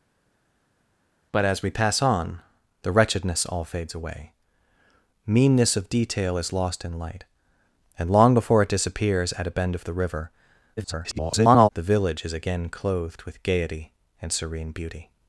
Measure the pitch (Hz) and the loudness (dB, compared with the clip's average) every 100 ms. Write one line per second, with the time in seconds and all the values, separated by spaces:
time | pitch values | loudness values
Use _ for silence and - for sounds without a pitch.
0 | _ _ _ _ _ _ _ _ _ _ | _ _ _ _ _ _ _ _ _ _
1 | _ _ _ 104 98 95 98 - 110 - | _ _ _ 0 2 0 -4 0 0 2
2 | 135 98 85 85 _ _ _ _ 90 98 | 2 2 -2 -10 _ _ _ _ 0 2
3 | 110 95 92 82 - 87 80 87 82 82 | 2 0 -2 -4 -4 -6 -6 -8 -8 -10
4 | 82 73 76 _ _ _ _ _ _ _ | -10 -12 -18 _ _ _ _ _ _ _
5 | _ _ - 110 139 131 117 107 92 120 | _ _ 0 4 6 6 4 0 -2 -2
6 | 113 - 92 90 82 95 90 - - 85 | -2 -2 -2 -2 -4 -2 -4 -4 -10 -10
7 | 82 92 - _ _ _ _ _ _ - | -10 -12 -20 _ _ _ _ _ _ -8
8 | 85 104 120 120 - 110 101 98 - - | 2 6 8 6 4 4 4 0 -4 -2
9 | 104 92 87 - 87 92 90 87 - 87 | -2 0 -2 -4 -4 -2 -2 -4 -6 -4
10 | 87 78 80 _ _ _ _ - 101 80 | -4 -4 -10 _ _ _ _ -12 -8 -10
11 | 82 - 80 - 113 123 110 - 85 104 | -8 -6 -4 2 6 8 6 2 0 2
12 | 92 78 82 80 92 90 85 - 98 92 | 2 -2 -6 -6 -4 -4 -6 -6 -4 -4
13 | 82 - - - - 90 82 80 80 _ | -6 -10 -16 -8 -2 0 -2 -8 -14 _
14 | _ _ 82 - 80 80 80 78 82 80 | _ _ -8 -6 -6 -8 -8 -10 -10 -12
15 | - _ | -20 _